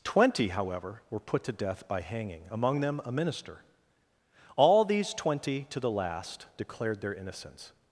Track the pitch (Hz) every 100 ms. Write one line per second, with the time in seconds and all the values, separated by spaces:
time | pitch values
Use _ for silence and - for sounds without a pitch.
0 | - 190 254 247 104 92 92 90 92 104
1 | _ 107 - 143 - 104 98 95 - 95
2 | - 113 107 82 85 110 123 143 143 143
3 | 120 127 170 - - - - _ _ _
4 | _ _ _ _ - - 147 208 202 208
5 | 196 - 160 143 - 139 139 139 123 101
6 | 90 85 - - - - 107 - 113 104
7 | 104 98 95 - - - - _ _